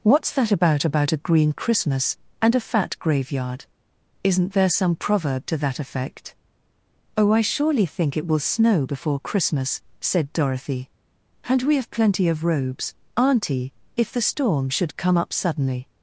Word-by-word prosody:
What's 265 +9 +4
that 245 -6 0
about 165 -7 +3
about 150 -1 +1
a 160 - +1
'green 155 -1 +2
Christmas, 145 - 0 0.2
and 230 +2 +5
a - - +4
fat 220 -4 -1
graveyard'? 135 -4 -2 0.6
Isn't 185 0 +1
there 190 -1 +4
some 175 -1 +2
proverb 160 -9 -1
to 160 - -2
that 140 -3 -2
effect?" 135 -2 -7 0.8
"Oh, 210 -1 +4
I 220 +1 +5
surely 285 0 +2
think 155 -3 -2
it 155 - -2
will 155 -2 +1
snow 215 - +3
before 140 +1 -3
Christmas," 140 -6 -1 0.2
said 155 -6 0
Dorothy. 135 -3 -2 0.6
"And 255 0 +2
we 300 +3 +3
have 260 -4 -3
plenty 200 -6 +2
of 165 0 -2
robes, 135 -6 -2 0.2
auntie, 205 - +1 0.2
if 235 -1 0
the 245 - -1
storm 195 - +1
should 150 +2 -1
come 180 0 +1
up 170 - -1
suddenly." 135 -7 -2
165 Hz, 160 wpm, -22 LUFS, 140-210 Hz, 0.8 s, and